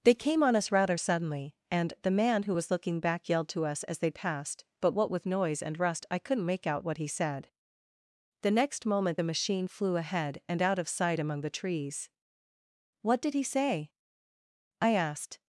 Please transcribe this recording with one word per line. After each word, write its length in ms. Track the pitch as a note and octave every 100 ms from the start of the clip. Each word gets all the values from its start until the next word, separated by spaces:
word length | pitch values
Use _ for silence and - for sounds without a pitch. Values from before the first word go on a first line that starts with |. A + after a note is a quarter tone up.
They 120 | A#3+
came 260 | A#3+ C#4 D#4+
on 140 | C#4+
us 160 | A3 -
rather 260 | G3 F#3+
suddenly, 600 | E3+ - E3+ E3 D3 C#3+ _ _
and 220 | F3 E3+ -
the 80 | F#3
man 340 | G3 A#3 A3
who 100 | G3+
was 160 | E3+ -
looking 300 | F3 - E3+
back 280 | E3+ E3+ -
yelled 220 | E3 D#3+
to 160 | E3+ D#3
us 160 | D3
as 140 | - E3
they 140 | E3
passed, 520 | - F#3 D3 D3 - _ _
but 140 | F3+
what 160 | G3 G#3+
with 160 | F3+ F#3
noise 360 | F#3+ F3 D3+
and 180 | D#3 D#3
rust 260 | F3+ E3 -
I 80 | F3+
couldn't 260 | - C4 E3+
make 220 | F#3 E3+
out 160 | D3
what 140 | E3+ D#3
he 100 | D3+
said. 400 | - D#3+ C#3 - _ _ _ _ _ _ _ _ _
The 100 | G3+
next 340 | G#3+ C#4+ - A3
moment 320 | G3+ F#3
the 80 | E3
machine 460 | E3 D#3+ - F#3+ F#3
flew 260 | - G3
ahead 460 | F3 D#3 F3 D3 C#3 -
and 120 | E3+
out 180 | F#3 F#3+
of 100 | E3
sight 320 | - F3 E3
among 200 | D#3 D3
the 80 | D3
trees. 600 | - F#3+ E3 C#3+ - - _ _ _ _ _ _ _ _ _
"What 180 | G#3 B3
did 120 | D4+
he 100 | C#4+
say?" 500 | C4 C4+ C#4 E3+ D3+ _ _ _ _ _ _ _ _ _
I 120 | A3+
asked. 440 | G#3 D#3+ D3+ - - _